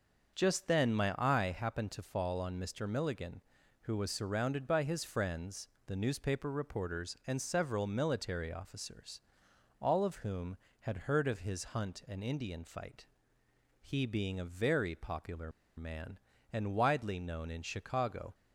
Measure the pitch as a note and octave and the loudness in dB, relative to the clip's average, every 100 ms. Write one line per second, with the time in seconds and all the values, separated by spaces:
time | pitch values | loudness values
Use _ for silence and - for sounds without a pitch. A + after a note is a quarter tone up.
0 | _ _ _ - F#3 F3+ - D#3+ B2 G#2+ | _ _ _ 4 4 4 4 6 6 6
1 | G2 - B2+ C3 F#2+ F2 A#2 - G#2 - | 4 4 4 4 4 0 -2 -2 -4 -6
2 | - G2+ F2+ F#2 F#2 F2+ F#2 - G#2 A#2 | -2 0 2 2 0 -2 -4 -4 -2 0
3 | D#3+ A2+ F2 F#2+ _ _ _ _ - G#2+ | 0 -2 -6 -8 _ _ _ _ -2 0
4 | G2 - G2 G#2 B2 C#3 C3 D#3+ C#3+ E3 | 0 0 0 2 2 0 2 2 2 -2
5 | - C3 G2 E2 F2+ G2 - _ - F#2+ | -2 0 2 0 -4 -8 -14 _ -6 0
6 | A2+ C#3 C#3 C#3 C#3+ C#3+ C#3+ A2+ F2+ E2+ | 0 0 0 0 0 -4 -4 -4 -2 -2
7 | E2+ - - C3 - F3 D#3 G#2+ G2+ G#2+ | -4 -8 -4 -2 0 0 2 0 2 2
8 | D#3 B2+ - F2 E2 E2+ F2+ - - - | 2 0 0 -2 -2 -6 -8 -10 -12 -12
9 | - - _ _ _ _ _ _ B2+ F3 | -14 -16 _ _ _ _ _ _ 2 4
10 | G3+ - G#2+ F#2 F2 F#2+ _ _ - F#2 | 2 -2 -2 -2 -4 -8 _ _ -6 -4
11 | - D3 C#3 G2 F#2 F#2 - A#2+ G2 - | 2 2 2 -2 -2 -4 -4 -4 -4 -6
12 | - F#2+ G#2+ D3 A2 E2 E2 - - - | -8 -6 -2 -2 -4 -6 -8 -10 -10 -14
13 | - _ _ _ _ _ _ _ - C#3 | -20 _ _ _ _ _ _ _ -4 -2
14 | B2+ G#2+ F#2+ F#2 F2 F2+ A#2+ D#3+ F#2+ D#2+ | 0 0 0 -2 -4 0 2 4 2 -4
15 | - D#2+ - E2 D#2+ - _ - E2 D#2+ | -6 -6 -4 -6 -8 -10 _ -10 -8 -6
16 | E2 F#2+ _ _ _ A2+ G#2 G2 B2+ D3 | -8 -12 _ _ _ -4 0 4 4 4
17 | A2 F2+ F2 D#2+ E2 E2 E2+ G2 - B2+ | 0 -2 -2 -4 -4 -6 -6 -6 -2 0
18 | A#2+ - F2 - _ | 0 -2 -10 -14 _